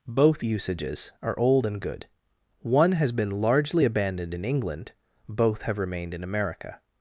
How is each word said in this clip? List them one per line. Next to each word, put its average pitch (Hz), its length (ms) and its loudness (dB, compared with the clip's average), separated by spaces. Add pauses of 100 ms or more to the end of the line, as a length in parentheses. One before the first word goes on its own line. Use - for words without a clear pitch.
Both 143 360 4
usages 87 680 -4 (100)
are - 160 -4
old 127 280 4
and 104 160 -4
good. 80 240 -6 (560)
One 147 320 4
has 156 180 2
been 104 300 -2
largely 143 440 2
abandoned 95 520 0
in 87 100 -6
England, 101 480 -4 (340)
both 110 360 0
have 104 160 -4
remained 87 340 -4
in 85 100 -8
America. 95 580 -6 (200)